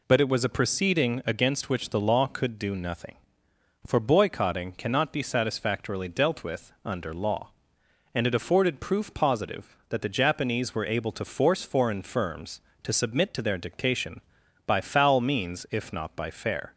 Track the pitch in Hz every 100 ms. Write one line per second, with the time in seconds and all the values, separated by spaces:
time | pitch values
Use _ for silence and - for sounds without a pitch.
0 | _ 127 139 131 120 - 123 - 196 165
1 | 120 123 - 110 127 143 - 131 - 110
2 | 104 120 135 - 123 107 101 95 87 87
3 | - - _ _ _ _ _ _ - 123
4 | 110 165 208 - 95 87 90 - 117 135
5 | 156 151 - 123 110 - 110 101 - 95
6 | 92 85 147 160 87 82 - _ - 90
7 | 82 82 107 98 - _ _ _ _ _
8 | _ 123 120 117 - 180 185 139 - 202
9 | 214 - 147 117 92 - - _ _ 113
10 | 104 98 139 - 127 120 127 113 90 117
11 | 110 - - - 143 185 - 139 120 101
12 | - 127 92 73 - - _ _ - -
13 | 113 127 196 - 110 92 87 - 127 123
14 | - - _ _ _ _ - 98 - 143
15 | 143 135 120 139 87 90 - 110 - 95
16 | 80 - 82 - 113 87 -